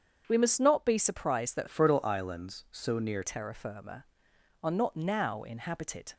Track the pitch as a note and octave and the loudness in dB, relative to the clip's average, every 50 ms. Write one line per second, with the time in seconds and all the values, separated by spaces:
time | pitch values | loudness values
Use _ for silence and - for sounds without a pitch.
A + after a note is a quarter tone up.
0 | _ _ _ _ _ - A#3 A3+ A#3+ A#3 - - B3+ C#4+ D4+ - _ B3 A3 G#3+ | _ _ _ _ _ 2 4 4 4 4 4 4 6 6 6 6 _ 2 2 2
1 | - - F3+ - - E3+ C3 A#2 A#2+ - - - - - - - D#3 D#3 D3 C3+ | 0 -2 -4 -2 -2 0 0 0 0 -2 -4 -6 -6 -6 2 6 6 6 6 4
2 | - A2 G2+ F#2+ F#2 F#2 F2 F2 F2+ F#2 - - - _ - - - C3 A#2 A2+ | 2 0 -2 0 -2 -4 -6 -6 -8 -10 -12 -14 -18 _ -16 -6 -2 -2 0 0
3 | A2 A2 G#2 G2 F#2 - - A#2+ G#2+ G#2 A2+ - - A2 G2+ G#2 G2 G2+ - C#3+ | 0 -2 -2 -2 -4 -4 -6 -6 -8 -8 -10 -8 -10 -10 -10 -10 -12 -14 -14 -14
4 | - _ _ _ _ _ _ _ _ _ _ _ - D#3+ E3+ G3 A#3+ - - D#3+ | -16 _ _ _ _ _ _ _ _ _ _ _ -4 -2 0 2 0 0 0 -2
5 | D#3+ F3+ G#3 A3 F3+ A#2 G#2+ G#2+ - - A#2 A#2 - E3+ E3+ - D#3+ - - - | -2 -2 0 0 -2 -2 -4 -6 -10 -10 -10 -8 -6 -8 -6 -6 -8 -10 -10 -12
6 | - - - | -14 -14 -16